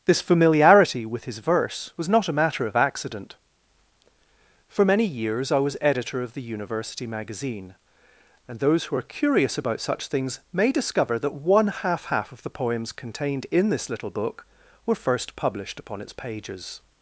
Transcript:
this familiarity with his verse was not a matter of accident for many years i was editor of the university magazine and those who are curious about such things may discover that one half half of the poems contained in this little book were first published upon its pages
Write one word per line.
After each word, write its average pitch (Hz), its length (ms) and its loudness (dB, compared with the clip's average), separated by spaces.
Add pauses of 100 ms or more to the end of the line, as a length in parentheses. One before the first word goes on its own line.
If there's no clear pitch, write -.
this 175 140 4
familiarity 165 840 6
with 110 200 -8
his 110 120 -8
verse 123 580 -2
was 165 120 -4
not 208 200 2
a 147 100 -2
matter 151 280 0
of 104 100 -4
accident 113 580 -2 (1300)
for - 160 2
many 202 220 4
years 120 440 -2
i 143 80 4
was 139 220 0
editor 127 420 0
of 117 120 -8
the 135 80 -8
university 110 680 -6
magazine 107 680 -8 (720)
and 117 120 -12
those 156 260 2
who 147 100 -4
are - 200 -6
curious 233 420 2
about 120 220 -4
such - 260 -4
things 131 340 -4 (120)
may 202 180 2
discover 131 480 0
that 143 160 -4
one 190 340 4
half 180 380 -4
half 110 260 -4
of 120 120 -20
the 107 60 -6
poems 117 420 -4
contained 135 580 -6
in 185 200 2
this 143 200 -2
little 113 200 -6
book - 360 -6 (400)
were 226 80 2
first - 400 -2
published 101 460 -6
upon 101 200 -10
its 104 120 -14
pages 104 680 -12 (220)